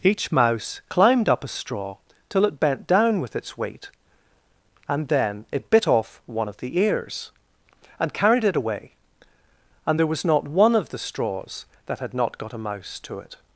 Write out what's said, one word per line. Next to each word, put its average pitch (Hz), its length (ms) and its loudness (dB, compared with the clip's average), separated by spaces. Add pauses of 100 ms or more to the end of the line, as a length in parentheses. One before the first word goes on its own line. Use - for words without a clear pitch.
Each - 280 0
mouse 117 580 0
climbed 220 400 4
up 123 140 2
a 143 40 -8
straw 98 500 -8 (320)
till 196 160 2
it 156 140 -4
bent 143 280 0
down 208 340 4
with 123 140 -6
its - 220 -8
weight, 107 320 -6 (1000)
and 147 200 -2
then 110 420 0
it - 180 -6
bit 220 180 4
off 117 380 2
one 110 240 -4
of 104 120 -10
the 131 200 -4
ears, 190 520 -2 (680)
and - 140 -4
carried 220 320 2
it 185 100 2
away, 110 380 -4 (960)
and 160 140 0
there 165 60 4
was 156 180 -2
not 160 240 2
one 202 280 4
of 180 140 0
the 127 100 -10
straws - 680 -6 (220)
that 139 120 -4
had 120 140 -8
not 123 240 -2
got 110 160 -10
a 117 60 -10
mouse 104 460 -10
to 98 140 -10
it. - 180 -16 (180)